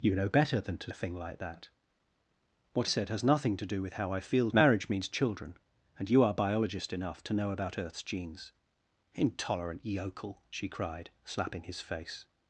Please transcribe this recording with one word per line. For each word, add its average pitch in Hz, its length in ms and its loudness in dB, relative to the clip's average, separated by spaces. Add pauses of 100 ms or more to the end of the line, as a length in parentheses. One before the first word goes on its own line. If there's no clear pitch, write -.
"You 95 140 4
know 98 140 0
better 139 300 2
than 87 200 -6
to - 120 -10
a 101 60 -8
thing 90 240 -6
like 85 200 -10
that. 85 320 -10 (1040)
What 123 160 0
said 104 240 0
has 107 120 -2
nothing 131 360 4
to 107 80 -6
do 98 160 -2
with 95 120 -6
how 98 180 -2
I 95 80 -2
feel 123 340 2
marriage 113 340 6
means 98 200 -2
children, 90 480 -2 (400)
and 98 140 -4
you 127 140 10
are 104 100 4
biologist 101 580 0
enough 90 320 -4
to 110 100 -2
know 101 180 2
about 92 260 -4
Earth's 85 240 -6
genes" 87 480 -8 (640)
"Intolerant 90 720 -2
yokel!" 98 640 -6
she - 180 -6
cried, 85 420 -6 (140)
slapping - 380 -4
his - 180 -10
face. - 440 -10 (240)